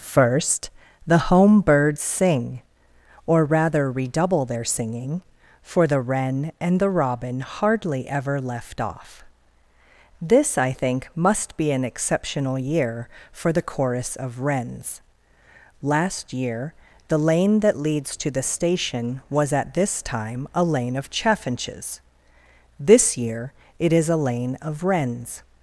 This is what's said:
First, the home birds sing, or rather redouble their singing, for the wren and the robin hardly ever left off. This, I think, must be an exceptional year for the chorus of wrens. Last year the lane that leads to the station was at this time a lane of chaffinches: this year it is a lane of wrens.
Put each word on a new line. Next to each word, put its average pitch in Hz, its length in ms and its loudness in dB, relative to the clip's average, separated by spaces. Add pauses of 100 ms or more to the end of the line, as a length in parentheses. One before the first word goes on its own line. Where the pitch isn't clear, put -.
First, - 680 0 (360)
the 165 220 2
home 202 320 8
birds 147 400 4
sing, 127 600 0 (640)
or 160 200 4
rather 156 440 2
redouble 135 560 0
their 117 200 -6
singing, 120 560 -4 (420)
for 170 240 2
the 139 140 2
wren 131 580 -2
and 175 220 0
the 196 80 2
robin 127 520 -2
hardly 180 680 -2
ever 139 320 -4
left 123 400 -8
off. - 420 -10 (960)
This, 226 380 2
I 131 160 0
think, 131 440 -4
must 185 420 0
be 151 160 0
an 131 120 0
exceptional 131 760 -4
year 127 500 -4 (240)
for 170 200 -2
the 170 80 2
chorus 123 560 -4
of 127 240 -10
wrens. 127 600 -4 (840)
Last 151 500 -2
year 127 420 -6 (340)
the 156 100 2
lane 175 420 4
that 208 180 2
leads 151 380 -2
to 151 140 -4
the 131 120 -2
station 131 840 -2
was 143 240 0
at 135 200 -2
this - 300 -2
time 120 520 -6
a 175 80 2
lane 127 320 0
of 139 160 -6
chaffinches: - 920 -4 (760)
this 196 380 6
year 117 360 -6 (280)
it 156 120 2
is 165 160 4
a 165 80 2
lane 127 460 -2
of 156 220 -6
wrens. 127 580 -2 (200)